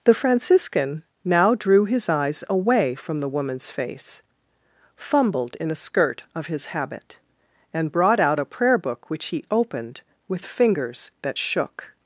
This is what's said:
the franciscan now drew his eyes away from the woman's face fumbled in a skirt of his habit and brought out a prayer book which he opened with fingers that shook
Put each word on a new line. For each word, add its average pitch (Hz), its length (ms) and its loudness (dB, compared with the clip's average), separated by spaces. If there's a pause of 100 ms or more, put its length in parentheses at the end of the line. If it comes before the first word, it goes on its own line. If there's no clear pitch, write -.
the 226 120 8
franciscan 208 880 2 (200)
now 180 300 4
drew 202 320 4
his 226 240 -2
eyes 147 400 -2
away 190 460 2
from 151 240 -6
the 143 100 -4
woman's 135 400 -4
face - 540 -10 (720)
fumbled 180 640 0
in 160 100 -4
a 156 60 -2
skirt - 480 -2 (100)
of 160 120 -8
his 156 200 -6
habit 139 520 -8 (560)
and 160 180 -2
brought 185 260 2
out 151 220 2
a 139 60 -2
prayer 247 320 2
book 135 320 -6
which 156 160 -6
he - 240 -6
opened 139 500 -2 (280)
with 180 180 -6
fingers 156 680 -2 (100)
that 139 160 -4
shook - 580 -6 (120)